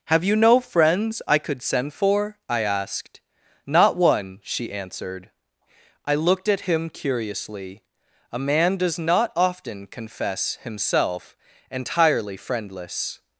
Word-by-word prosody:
"Have 160 +1 +3
you 200 +3 +2
no 225 +3 +7
friends 205 +1 +2
I 150 - +6
could 145 -3 -6
send 130 +3 -1
for?" 205 +3 0
I 120 -1 0
asked. 100 -2 -4 0.5
"Not - - +5
one!" 95 0 +2
she 115 +3 -5
answered. 95 -1 -8 0.7
I 145 - +1
looked 180 +6 +1
at 200 -2 +2
him 165 -2 -1
curiously. 105 -8 -5 0.5
A 120 - -4
man 155 +8 +2
does 180 -3 -1
not 170 +8 +2
often 175 - -2
confess 110 -2 -4
himself 105 -5 -1 0.3
entirely 130 - +1
friendless. 95 -5 -6
145 Hz, 125 wpm, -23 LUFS, -, 0.7 s, no